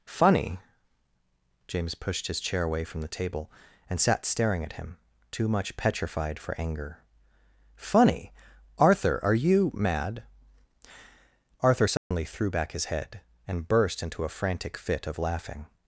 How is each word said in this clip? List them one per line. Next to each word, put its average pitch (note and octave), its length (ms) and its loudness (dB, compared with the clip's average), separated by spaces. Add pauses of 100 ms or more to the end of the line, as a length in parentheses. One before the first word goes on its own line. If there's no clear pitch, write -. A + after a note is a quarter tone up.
"FUNNY?" D#3 540 4 (1080)
James E2+ 280 -2
pushed - 320 -6
his E2+ 120 -4
chair F2+ 240 -2
away D#2+ 200 0
from D#2+ 180 -6
the D#2 60 -6
table, D#2 440 -6 (380)
and F2 100 -2
sat - 260 2
staring G2+ 380 0
at D#2 100 -10
him, E2 240 -12 (320)
too A2+ 180 -2
much G#2+ 300 -2
petrified D#2+ 640 -2
for - 200 -6
anger. D#2 400 -6 (760)
"Funny! - 580 4 (440)
Arthur, C#3+ 460 4
are G#2+ 120 4
you F3 380 4
mad?" G2 500 -2 (1400)
Arthur B2 280 4
suddenly F2 400 -2
threw - 240 -2
back E2+ 220 -2
his - 140 -4
head, - 360 -6 (260)
and E2+ 200 -4
burst A2 340 2
into E2+ 220 -6
a D#2 60 -2
frantic F2+ 480 -4
fit - 280 -4
of F2 140 -6
laughing. E2 480 -4 (200)